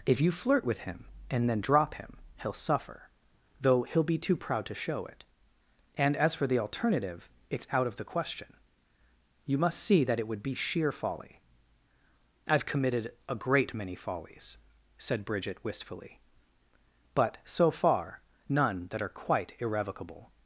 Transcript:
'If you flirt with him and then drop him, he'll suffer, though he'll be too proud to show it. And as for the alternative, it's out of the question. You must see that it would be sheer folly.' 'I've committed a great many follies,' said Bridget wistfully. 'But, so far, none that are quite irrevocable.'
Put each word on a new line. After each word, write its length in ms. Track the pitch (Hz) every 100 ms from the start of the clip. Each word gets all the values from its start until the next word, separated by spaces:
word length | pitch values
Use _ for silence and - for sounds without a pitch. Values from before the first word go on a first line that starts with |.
'If 140 | - 127
you 120 | 165
flirt 340 | 170 240 277
with 140 | 123 107
him 260 | - 85 - - -
and 200 | 123 120
then 120 | 110
drop 340 | 101 147 151
him, 220 | - - - - -
he'll 120 | 107
suffer, 580 | - - 139 - - - _ _ _ _ _
though 240 | 131 127
he'll 200 | 120 165
be 140 | 151 160
too 180 | -
proud 300 | 170 - 120
to 80 | -
show 320 | 135 - 131
it. 180 | 87 - - _ _ _ _ _ _
And 220 | - 143 147
as 160 | 160
for 140 | - 135
the 120 | 127
alternative, 720 | 107 - 233 160 98 85 - _ _
it's 180 | 123 -
out 160 | 131 123
of 100 | 104
the 80 |
question. 520 | 104 170 - - - - _ _ _ _ _ _ _ _
You 120 | - 139
must 240 | 165 -
see 220 | - 190
that 160 | 123 117
it 80 | 110
would 160 | 107
be 120 | 135
sheer 360 | 127 - 170 151
folly.' 500 | - 104 85 - - _ _ _ _ _ _ _ _ _ _ -
'I've 180 | 151
committed 500 | - 143 131 120 110 - -
a 60 |
great 400 | 117 131 139 127
many 180 | 110 95
follies,' 640 | 90 - 90 80 - - - _ _ _ _
said 280 | - 117
Bridget 380 | 101 104 98 92
wistfully. 560 | 110 - - 92 - - _ _ _ _ _ _ _ _ _
'But, 240 | - 113 -
so 240 | - - 165
far, 520 | - 175 110 85 - _ _ -
none 380 | 143 127 95 90
that 160 | 104
are 60 | 101
quite 440 | - - 131 90 -
irrevocable.' 720 | 117 107 101 - 82 80 - _